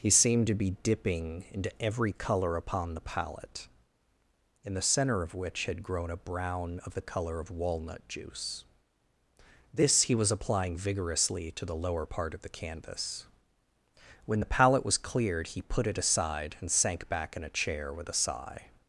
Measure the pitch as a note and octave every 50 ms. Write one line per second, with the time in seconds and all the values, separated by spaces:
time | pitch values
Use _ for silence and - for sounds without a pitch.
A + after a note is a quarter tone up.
0 | - G#2+ - - - A#2+ A#2 A#2 A2+ A2 G#2+ G2+ G2+ F#2+ F#2+ - - A2+ A2 -
1 | - G2+ F2+ E2 E2 D#2+ D#2+ F2 F2+ - - G2 F#2+ G2 - - A#2 A2 G#2+ B2
2 | A#2 G#2 F#2 - - - A2 F#2+ F#2 E2+ E2+ E2+ - - - F#2+ E2+ E2+ E2 -
3 | - - - F2 E2 D#2 - - - - - - - - - _ _ _ _ _
4 | _ _ _ _ _ _ _ _ _ _ _ _ - G#2 F#2+ F#2 - - - C#3+
5 | C3+ C3+ A#2 F#2+ E2+ D#2+ - F2+ F#2 E2+ - - - - F#2 F#2+ G2 - F#2 F2
6 | E2+ E2+ E2+ F#2 - E2+ F2 F2+ F2+ F2+ F2+ F2+ F2 F2 F2 F2+ - - - -
7 | - - - F#2+ F2+ E2 E2 E2 D#2+ E2+ F2+ E2 E2+ F2 E2 E2 D#2+ E2 E2+ -
8 | - - - - - - - - - - - - - - _ _ _ _ _ _
9 | _ _ _ _ _ _ _ _ - - - - - _ - - C3+ C#3 - -
10 | - - B2+ A2 G#2+ G2+ A2 G2+ - - A2 G2 F#2 F2+ E2+ E2+ F#2+ G2 G2+ G2
11 | F2+ E2+ D#2+ - - - G2+ F2+ E2 D#2+ - - G2+ F2 E2 D#2+ E2+ F2+ F2 D#2+
12 | D#2 - - - E2 D#2+ D2+ - - E2 - - - D#2+ D#2+ D#2+ - - - -
13 | - - - - - - _ _ _ _ _ _ _ _ _ _ _ _ _ -
14 | - - - - - - A2 G#2+ G2+ - - - C3 C3 C3+ C3 - G#2 - -
15 | - - - B2+ A#2 G2+ F2 E2 D#2+ - - F#2+ - _ - - A#2 A2 G2+ -
16 | - - - - E2 D#2 D#2 D2+ D2+ D2+ - - - E2 - - - G2+ F2 E2+
17 | - - E2+ E2 D#2 - - - D#2 D2 - - - - D#2+ D2 D2 C#2+ D2 -
18 | D#2 - - - - - C2 B1 C2 - - - - - - - _